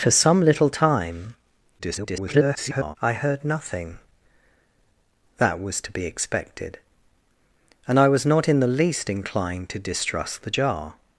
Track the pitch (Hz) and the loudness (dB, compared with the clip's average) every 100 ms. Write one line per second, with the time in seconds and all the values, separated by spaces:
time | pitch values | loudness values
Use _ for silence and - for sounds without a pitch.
0 | 120 - 160 185 160 147 147 - 156 131 | 4 4 4 6 4 4 2 4 2 2
1 | 85 85 101 - _ _ _ _ 87 90 | -2 -8 -14 -18 _ _ _ _ -8 -6
2 | 101 92 95 139 139 139 - 135 76 - | -6 -6 2 4 4 -2 -6 -6 -6 -4
3 | 117 113 143 139 147 156 - 90 85 85 | -4 -2 -4 -2 -4 -6 -6 -8 -8 -14
4 | _ _ _ _ _ _ _ _ _ _ | _ _ _ _ _ _ _ _ _ _
5 | _ _ _ - 113 87 98 - - - | _ _ _ 0 0 0 -6 -8 -8 -6
6 | 87 - - 101 - - 85 - _ _ | -6 -8 -4 -4 -6 -12 -12 -12 _ _
7 | _ _ _ _ _ _ _ _ - 131 | _ _ _ _ _ _ _ _ 0 4
8 | 135 139 139 156 151 143 123 131 170 143 | 6 4 4 2 4 2 2 2 0 -2
9 | - 98 95 107 90 90 92 101 98 85 | -4 -6 -4 -4 -2 -6 -8 -10 -6 -6
10 | - 85 - - - 131 139 85 76 - | -4 -6 -8 -10 -6 -2 0 -2 -8 -14
11 | _ | _